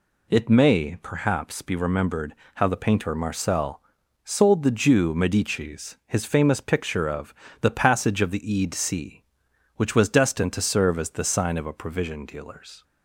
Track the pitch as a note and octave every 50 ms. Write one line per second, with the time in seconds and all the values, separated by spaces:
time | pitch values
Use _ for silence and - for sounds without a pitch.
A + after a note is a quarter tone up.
0 | _ _ _ _ _ _ - A2+ A2 - A2+ A#2+ C#3 D3+ A2+ E2+ D2 D2 F2 -
1 | - - - F2 - G#2+ F#2+ D#2+ D2+ - - - - - F#2 E2+ F2+ F2 F2+ F#2
2 | F#2 F2 E2+ D#2+ D2+ D2+ - _ - - _ - G2+ F#2+ F#2 - - - G#2+ G2+
3 | - E2+ D#2+ D#2+ E2 D#2+ D2+ - - - F#2+ E2 D2+ C#2+ D2 - _ _ _ _
4 | _ _ _ _ _ - - - G#3 G3+ G3+ E3 C#3+ C3+ A#2+ G#2+ - C#3+ C3+ G2+
5 | F2+ E2 D#2 E2 F#2 F2+ F#2 G#2+ G2+ - - - D2+ D2+ D2+ - - - - _
6 | _ _ - G#2+ - - - D3 D3 C#3+ C3+ - _ - D#3 D3 - - - F#2+
7 | D#2+ D2+ D2+ C#2+ C#2+ - _ _ - - - _ - A2+ - - - C3 B2 -
8 | - A#2 G2+ G2 G2+ F2 F#2+ G2+ - G#2 G#2 G2 F#2+ F2 - - - - G2+ E2
9 | C#2+ - - _ _ _ _ _ _ _ _ _ _ _ _ - A2 - - A#2
10 | G#2 - - C#3+ C3+ - - - F#2+ F2+ - G2+ - - - G#2 F#2+ F#2 E2+ E2
11 | D#2+ - _ - E2 - - G2+ F2+ E2+ E2+ E2 D2+ D2+ D2 - - E2 D#2 F2+
12 | F2+ E2 D#2+ D2 C#2+ C2 - D2 D2 D2 - - - - - - _ _ _ _